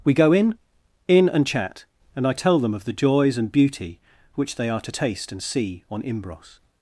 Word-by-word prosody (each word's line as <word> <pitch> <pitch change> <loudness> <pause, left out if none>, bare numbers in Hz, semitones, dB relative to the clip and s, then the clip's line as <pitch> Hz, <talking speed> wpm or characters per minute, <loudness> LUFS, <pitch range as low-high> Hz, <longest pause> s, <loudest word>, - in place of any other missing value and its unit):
We 145 - +4
go 160 -1 +6
in 215 +5 +4 0.5
in 185 0 +7
and 150 -4 +2
chat, 105 -8 -4 0.3
and 130 -1 -3
I 130 - +2
tell 175 +5 +2
them 115 -5 -1
of 105 -2 -10
the 115 - -5
joys 140 +2 +2
and 110 -2 -3
beauty 140 -13 0 0.4
which 140 0 -4
they 120 -2 -3
are 110 -1 -3
to - - -11
taste - - -5
and 95 - -11
see 95 -5 -5
on 105 +1 -7
Imbros. 100 -9 -10
130 Hz, 210 wpm, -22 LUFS, 105-145 Hz, 0.5 s, in